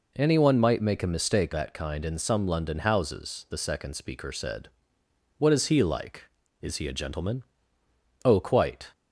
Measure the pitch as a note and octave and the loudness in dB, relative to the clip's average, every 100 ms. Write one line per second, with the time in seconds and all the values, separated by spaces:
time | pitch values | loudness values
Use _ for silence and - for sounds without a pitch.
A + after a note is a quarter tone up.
0 | _ - D3 D#3+ C#3+ C3 A#2 A#2 G#2 G2+ | _ -2 2 6 6 6 4 4 0 0
1 | F#2+ E2 - G#2+ E2 D#2 - - D#2 D2+ | -2 -2 0 2 2 -2 -6 -6 -6 -4
2 | D#2+ E2 - A2 F#2+ E2 D#2+ D#2+ A2 G#2+ | -4 -6 -2 0 0 -2 -2 -2 0 0
3 | D2+ G1+ - - - D#2+ - D2 D#2+ D2+ | 0 -8 -12 -14 -10 -8 -6 -6 -6 -10
4 | - C2 C#2+ - C2 A1+ - _ _ _ | -12 -10 -10 -8 -8 -8 -12 _ _ _
5 | _ _ _ _ D3+ C#3+ - D#3 F#2 B1 | _ _ _ _ 2 2 2 2 2 0
6 | - - - _ _ _ D#2 - D2 C2+ | -6 -16 -20 _ _ _ -10 -6 -8 -6
7 | C#2 E2 F2 B2+ - _ _ _ _ _ | -6 -6 -4 -6 -10 _ _ _ _ _
8 | _ _ C3+ G2+ - B2 D2+ - - _ | _ _ 4 4 4 2 2 -4 -20 _
9 | _ | _